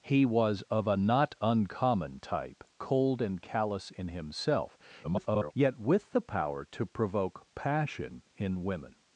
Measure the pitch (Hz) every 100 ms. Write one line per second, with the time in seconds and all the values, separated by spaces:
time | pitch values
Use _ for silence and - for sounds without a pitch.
0 | - 139 131 113 110 101 - 110 104 98
1 | 98 127 147 - 107 113 95 - 131 107
2 | 71 67 - 82 67 - - _ - 135
3 | 135 123 107 92 - 113 107 98 - -
4 | 90 87 78 - - - - - - -
5 | 78 87 - 107 - 123 135 131 110 196
6 | - 127 - 98 76 71 71 - 87 -
7 | 107 101 92 - _ - 143 151 147 -
8 | 64 - _ - 101 92 92 90 69 _
9 | _